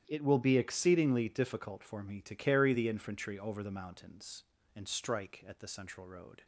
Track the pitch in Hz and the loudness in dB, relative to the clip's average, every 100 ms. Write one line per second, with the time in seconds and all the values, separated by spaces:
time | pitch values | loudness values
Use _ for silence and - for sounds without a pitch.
0 | - 151 143 139 131 131 120 - 175 170 | -6 -2 4 6 6 6 4 2 4 6
1 | 151 123 113 - 127 110 - 95 - 104 | 6 4 2 0 -2 -2 -8 -12 -10 -10
2 | 101 101 - 101 - 139 139 120 113 107 | -8 -10 -12 -2 2 4 6 4 2 -2
3 | - 104 - 101 107 104 101 95 92 87 | -6 -8 -6 -6 -6 -6 -6 -6 -10 -14
4 | - 95 - - _ _ _ 104 98 - | -18 -18 -16 -16 _ _ _ -14 -6 -6
5 | - 110 98 - 98 101 101 - 92 - | -2 -4 -4 -16 -18 -14 -12 -12 -12 -14
6 | 92 90 - - | -14 -14 -16 -20